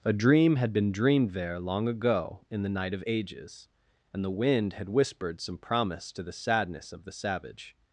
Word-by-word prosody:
A 110 - +2
dream 150 +9 +7
had 120 -5 0
been 105 -1 +2
dreamed 125 +3 +4
there 85 -2 -5
long 95 +5 -2
ago, 115 -3 0
in 105 -2 -4
the 100 - -2
night 95 -1 -3
of 95 -2 -6
ages, 110 -4 -6 0.5
and 100 +1 -4
the 95 - -3
wind 110 -2 +1
had 100 -2 -9
whispered 95 -9 0
some 90 - -7
promise 115 -7 -2
to - - -9
the - - -11
sadness 105 -8 -2
of - - -15
the - - -14
savage. - - -7
105 Hz, 195 wpm, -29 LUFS, 95-120 Hz, 0.5 s, dream